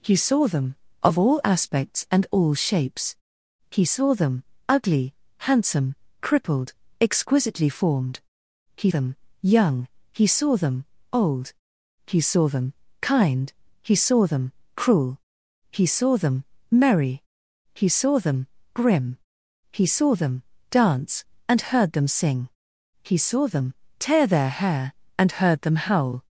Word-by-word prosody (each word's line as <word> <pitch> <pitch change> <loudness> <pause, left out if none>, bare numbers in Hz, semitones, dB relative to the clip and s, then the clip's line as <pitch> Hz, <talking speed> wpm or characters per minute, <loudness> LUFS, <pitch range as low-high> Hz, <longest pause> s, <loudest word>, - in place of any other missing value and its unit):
He 205 - +2
saw 275 - +3
them, 135 - -3 0.3
of - - +4
all 250 +12 +4
aspects 160 -7 0
and 190 +1 +3
all 165 -7 +2
shapes. 145 - -1 0.5
He 190 - +1
saw 270 - +2
them 135 - -2 0.3
ugly, 165 - +1 0.3
handsome, 165 - +1 0.3
crippled, 150 - -1 0.3
exquisitely 230 - +2
formed. 130 -4 -2 0.6
He 195 - +1
them 135 -7 -1 0.3
young, 190 - +3 0.2
he 215 -2 +3
saw 280 - +3
them 135 - -2 0.3
old, 150 - -1 0.5
he 180 -4 +1
saw 160 +1 +3
them 135 -1 -4 0.3
kind, 145 - +1 0.3
he 210 -1 +2
saw 230 +2 +4
them 130 -5 -3 0.2
cruel, 140 - +2 0.5
he 190 -3 +1
saw 255 - +2
them 140 - -1 0.3
merry, 185 - +3 0.5
he 195 - +1
saw 270 - +3
them 135 - -2 0.3
grim; 165 - +1 0.5
he 195 - +1
saw 285 - +3
them 135 - -3 0.3
dance, 180 - +2 0.2
and 240 +1 +1
heard 215 -10 +3
them 145 -3 +1
sing; 135 -3 -1 0.5
he 180 - 0
saw 250 - +1
them 135 - -3 0.2
tear 300 -1 +3
their 145 -7 +2
hair, 140 -5 -3 0.2
and 185 -1 +4
heard 170 -5 +3
them 160 -1 +1
howl. 140 -8 -1
170 Hz, 130 wpm, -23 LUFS, -, 0.6 s, of